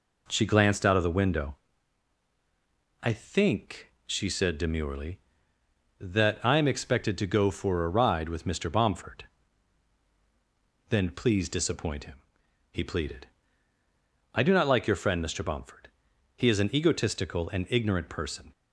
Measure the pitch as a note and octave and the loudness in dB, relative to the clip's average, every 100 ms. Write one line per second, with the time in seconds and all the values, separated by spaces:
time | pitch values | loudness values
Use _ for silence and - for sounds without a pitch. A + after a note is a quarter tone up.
0 | _ _ _ - G2+ G#2+ G#2 G2 G#2 F#2+ | _ _ _ -2 4 6 6 4 4 4
1 | F2 F2 G2 D#2+ C#2 - _ _ _ _ | 2 2 2 0 -4 -10 _ _ _ _
2 | _ _ _ _ _ _ _ _ _ _ | _ _ _ _ _ _ _ _ _ _
3 | A#2+ G#2+ - - G#3 G2 - - - _ | -4 -4 -2 2 2 0 -6 -20 -20 _
4 | - - G2 - F#2 D2+ E2 D#2+ D2 C#2 | -8 -4 -4 0 -2 0 -2 -2 -4 -6
5 | D2 F#2+ _ _ _ _ _ _ _ _ | -10 -12 _ _ _ _ _ _ _ _
6 | F#2+ G2 G#2+ G#2 A2+ D3+ D3 A2 - A#2+ | -4 2 2 2 2 2 2 -2 -2 -2
7 | - F#2 G2 G#2+ G2+ F#2 G2+ F2 E2+ G2 | 0 -2 0 2 2 0 -2 0 0 2
8 | B2 E2 D#2+ E2 F#2 E2 E2+ G#2+ A2+ F2+ | 2 0 -2 -4 -4 -4 -2 0 0 -2
9 | - - - _ _ _ _ _ _ _ | -10 -18 -20 _ _ _ _ _ _ _
10 | _ _ _ _ _ _ _ _ _ A2 | _ _ _ _ _ _ _ _ _ 0
11 | F2+ - B2+ G2+ F2 F2 - E2+ E2+ D2 | 0 0 0 2 0 -4 -4 -4 -6 -8
12 | - - _ _ _ _ _ - E2+ F2+ | -12 -20 _ _ _ _ _ -8 -4 -4
13 | D2 - - _ _ _ _ _ _ _ | -6 -10 -18 _ _ _ _ _ _ _
14 | _ _ _ - C#3 F#3+ C#3+ B2 - F#2+ | _ _ _ 0 2 2 4 2 2 0
15 | G#2 F2 E2 - F2 D2 - - - _ | 2 0 -2 -4 -4 -6 -8 -20 -20 _
16 | _ _ _ _ B2 G2+ G2+ C#3+ D#3+ C3+ | _ _ _ _ 2 2 0 2 2 2
17 | G#2+ - F2 F2+ E2+ F#2+ F2+ B2 G#2+ F#2 | -2 -2 -4 -4 -4 -4 0 0 0 -2
18 | E2 - D2 - - _ _ | -4 -8 -8 -10 -16 _ _